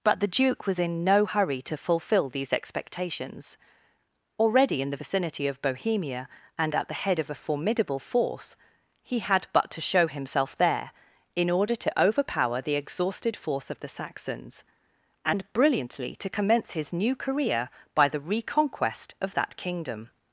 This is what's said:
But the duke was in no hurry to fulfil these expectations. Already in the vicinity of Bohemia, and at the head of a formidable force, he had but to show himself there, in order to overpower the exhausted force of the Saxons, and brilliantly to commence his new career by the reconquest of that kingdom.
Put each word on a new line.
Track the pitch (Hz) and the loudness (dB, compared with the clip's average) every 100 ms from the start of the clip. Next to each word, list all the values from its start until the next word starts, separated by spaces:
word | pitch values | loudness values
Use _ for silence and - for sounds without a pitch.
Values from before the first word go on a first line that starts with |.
But | 214 196 | 2 2
the | 196 | 0
duke | - 262 - | 4 2 2
was | - 180 | -2 0
in | 170 170 | 0 0
no | 175 202 | 4 4
hurry | 208 208 180 131 | 4 2 0 -2
to | - 151 | -4 -4
fulfil | - 165 - 208 139 | 0 0 4 2 2
these | 135 135 | -4 -2
expectations. | 127 - - - - 180 - 131 127 - - _ _ _ _ _ _ _ - | -2 -2 -8 -8 -6 -6 -4 -8 -12 -14 -18 _ _ _ _ _ _ _ 0
Already | 226 233 269 139 | 4 6 4 2
in | 139 | -2
the | 139 | -6
vicinity | - 196 175 - 139 | -2 -2 -2 -2 -4
of | 135 | 0
Bohemia, | 139 127 226 220 151 127 135 - - - | -2 -2 -2 0 -2 -6 -8 -18 -14 -2
and | 160 | 0
at | 147 - | 0 -2
the | - | -4
head | 196 165 | 0 0
of | 147 | 0
a | 147 | -6
formidable | - 147 175 233 165 139 | -2 0 0 0 0 -2
force, | - 247 175 123 - - _ _ _ _ | 0 0 0 -2 -10 -14 _ _ _ _
he | _ 247 | _ -4
had | 196 190 - | 2 0 4
but | 180 - | 0 2
to | - | -4
show | - 185 165 | 2 4 4
himself | 139 135 147 135 - | 0 -2 0 0 2
there, | 175 127 - _ _ _ _ - | 2 2 -4 _ _ _ _ -2
in | 175 | 2
order | 180 208 240 | 2 2 0
to | - - | -2 4
overpower | 180 - - 160 123 123 | 4 4 -2 0 0 0
the | 139 147 | 0 -2
exhausted | 143 - 180 - - - | -2 -2 -2 0 -4 -4
force | - 139 - | -4 -4 -4
of | 143 | -8
the | 139 | -8
Saxons, | - 156 - - 120 117 - - _ _ _ _ _ - | -8 -10 -8 -8 -6 -8 -14 -14 _ _ _ _ _ -2
and | 208 - | -2 -2
brilliantly | 214 294 220 123 - 127 - | 2 4 4 -2 -6 -8 -6
to | 190 | -6
commence | - 202 233 - | -2 2 2 2
his | 160 151 | -4 -2
new | 170 220 262 | 0 0 0
career | - 269 262 117 127 - _ | -2 0 0 0 -4 -10 _
by | - 143 | 2 2
the | 147 | 2
reconquest | 147 220 - - 302 - 117 - - - | -2 -4 0 0 0 0 -2 -2 -12 -6
of | 196 | -4
that | - - - | -2 -4 -6
kingdom. | 180 175 151 107 113 _ _ | -6 -6 -6 -8 -12 _ _